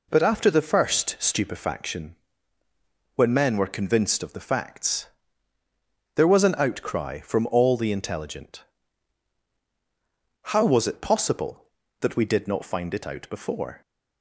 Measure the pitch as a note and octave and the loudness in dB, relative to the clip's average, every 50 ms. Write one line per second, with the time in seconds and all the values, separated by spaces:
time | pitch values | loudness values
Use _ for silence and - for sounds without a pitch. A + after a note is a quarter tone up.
0 | _ _ - D#3+ D#3+ G3 G3 - - - D3+ D#3 D3 - - F#3+ C#3 - - - | _ _ 2 2 4 4 0 2 2 4 4 4 2 4 2 2 2 2 0 -2
1 | - - - - - - - - G2+ - - - - E2+ C2+ - - - - F2+ | -2 -4 -8 -4 -4 -2 -2 -2 -4 -4 -6 -6 -6 -6 -6 -6 -10 -8 -8 -8
2 | D#2+ E2 E2+ _ _ _ _ _ _ _ _ _ _ _ _ _ _ _ _ _ | -10 -12 -16 _ _ _ _ _ _ _ _ _ _ _ _ _ _ _ _ _
3 | _ _ _ - B2 A#2 B2 C#3 C#3+ C3 A2 G2+ G2 F#2 - - G2+ F2 A2+ A2+ | _ _ _ 2 2 4 4 2 2 2 2 2 0 0 0 -6 0 2 2 2
4 | G#2 - - - F2+ - - G2 - - C3+ A#2 - - - - - - - - | 2 2 -2 -4 -6 -8 -10 -16 -4 -4 -4 -4 -4 -8 -16 -8 -6 -4 -4 -6
5 | - - _ _ _ _ _ _ _ _ _ _ _ _ _ _ _ _ _ _ | -8 -12 _ _ _ _ _ _ _ _ _ _ _ _ _ _ _ _ _ _
6 | _ _ _ D3 D#3 E3+ G3 G3 G3 F#3+ - - C#3+ B2+ - - - - - F2 | _ _ _ 2 4 6 6 6 6 4 2 2 -2 -2 -2 -6 -8 -6 -6 -4
7 | D2+ C2+ C2+ - - - - A2+ A2+ - - A#2+ B2 B2+ B2+ A2+ A#2 A2 G2+ G2 | -6 -6 -10 -10 -8 -2 0 0 0 2 4 4 4 4 4 2 0 -2 -2 -4
8 | - - F#2 D#2 D#2 D2 - C#2+ - - - - _ _ _ _ _ _ _ _ | -4 -6 -6 -6 -6 -8 -12 -14 -14 -16 -20 -20 _ _ _ _ _ _ _ _
9 | _ _ _ _ _ _ _ _ _ _ _ _ _ _ _ _ _ _ _ _ | _ _ _ _ _ _ _ _ _ _ _ _ _ _ _ _ _ _ _ _
10 | _ _ _ _ _ _ _ _ _ - - G#3+ A3+ G3 C3+ A#2 G#2+ G#2 - - | _ _ _ _ _ _ _ _ _ -2 0 2 4 6 4 4 4 0 -6 -6
11 | - - G#3 G#3+ - - - - D2+ A1+ B1 _ _ _ _ _ _ _ _ _ | 0 0 0 0 0 -4 -2 -2 -4 -8 -8 _ _ _ _ _ _ _ _ _
12 | - B2+ - B2 A2+ G#2 A2 G2+ - - G2+ - - - - F2+ F2 F2 E2+ G#2+ | -4 -2 0 0 0 2 0 -2 0 -2 -6 -6 -4 -6 -6 -6 -4 -4 -6 -6
13 | - - C#2 C#2+ - _ - - - - - - - B1+ - - _ _ _ _ | -6 -8 -10 -10 -10 _ -14 -10 -6 -8 -6 -6 -6 -10 -10 -18 _ _ _ _
14 | _ _ _ _ | _ _ _ _